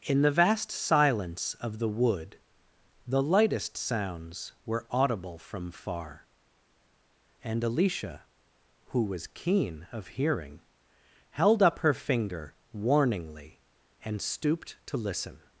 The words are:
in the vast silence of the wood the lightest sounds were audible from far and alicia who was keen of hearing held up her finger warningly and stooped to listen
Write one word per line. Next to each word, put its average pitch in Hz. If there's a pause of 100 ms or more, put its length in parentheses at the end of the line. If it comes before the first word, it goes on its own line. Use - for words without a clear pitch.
in 139
the 147
vast 180
silence 117
of 110
the 113
wood 107 (680)
the 131
lightest 165
sounds 87 (120)
were 113
audible 107
from 90
far 82 (1160)
and 113
alicia 117 (600)
who 123
was 98
keen 101
of -
hearing 85 (680)
held 202
up 170
her 151
finger 101 (180)
warningly 101 (420)
and 107
stooped - (100)
to 139
listen 95 (180)